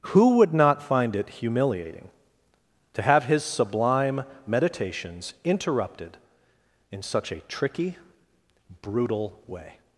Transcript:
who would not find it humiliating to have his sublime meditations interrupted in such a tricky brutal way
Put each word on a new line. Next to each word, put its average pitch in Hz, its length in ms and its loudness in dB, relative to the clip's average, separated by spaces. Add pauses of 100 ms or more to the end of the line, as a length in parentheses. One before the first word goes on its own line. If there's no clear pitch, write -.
who 240 360 6
would 190 160 6
not 147 280 4
find 123 340 0
it 104 140 -4
humiliating 113 800 -4 (840)
to - 80 -6
have 143 240 4
his 147 180 0
sublime 131 800 -2 (220)
meditations 98 880 -4 (100)
interrupted 123 760 -4 (760)
in 101 100 -12
such - 300 -4
a 82 100 -10
tricky - 560 -6 (840)
brutal 107 640 -4
way 87 320 -16 (180)